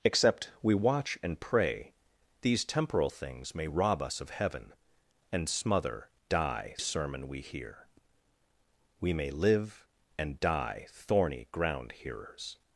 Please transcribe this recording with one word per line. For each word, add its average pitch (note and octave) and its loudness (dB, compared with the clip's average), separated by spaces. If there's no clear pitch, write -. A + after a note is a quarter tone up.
Except - 4
we A2 6
watch B2+ 2
and E2+ -4
pray, - 0
these A#2+ 2
temporal G#2+ 0
things C2 -12
may D#2+ -4
rob E2+ 2
us C2+ -6
of - -10
heaven, C2 -4
and E2 -2
smother D2+ 0
die B1 0
sermon C#2 -4
we C2+ -8
hear. B1 -12
We F2 0
may D2 0
live G#2+ 2
and D2+ -4
die C2 0
thorny D2+ 0
ground C#2+ -2
hearers. - -12